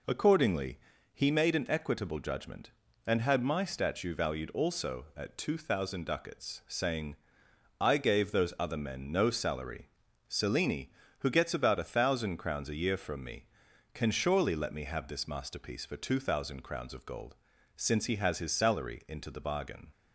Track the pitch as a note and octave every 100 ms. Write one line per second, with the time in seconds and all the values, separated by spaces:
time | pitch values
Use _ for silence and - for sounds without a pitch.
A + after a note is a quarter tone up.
0 | - A#2+ G3+ F#3+ A#2+ D#2 C2 B1 _ _
1 | _ - C#3 D3+ E3 D#3+ B2+ D#3 - A2
2 | F2+ D2+ C#2+ C#2 - G1+ - _ _ _
3 | - A#2 B2 C3+ B2+ E3 G3 - F2+ -
4 | F2 D#2+ D#2 D#2 D#2 G#2 E3 E3+ C#2+ B1+
5 | D2 - - - - D#3+ - G2 F#2+ F#2
6 | D#2+ D2+ - - - - _ - F2+ D#2+
7 | D2+ D2 _ _ _ _ _ _ A2 C#3+
8 | B2 G#2 G2 G2+ F2 - E2+ D#2 C#2+ C2
9 | C#2 E2 A2+ A2+ E2+ C2 B1+ A#1 - _
10 | _ _ _ - G2+ B2+ F3 D2+ C2 -
11 | - _ C3+ D#3+ E3 D#3+ B2 F#2+ E2+ A#2+
12 | B2+ C3 G#2+ E2 F2 D2 C#2 D2+ F2+ F#2+
13 | - C#2+ B1 A1+ _ _ _ _ _ -
14 | A2 G#3 F3 F#3+ C#3 D#2 D2 D2+ C#2+ D#2+
15 | C#2 D2 - C#2+ C2+ D#2 - B1 - D2
16 | - C3 C3 D2+ C#2+ C#2 - C2+ B1+ C2
17 | - A#1 A1+ - _ _ _ - - A2
18 | - G#2 F#2+ E2 E2 - A2+ F#2 B1 A#1
19 | - D2+ D2 C#2+ D2 D2 C2+ G1+ D2 _
20 | _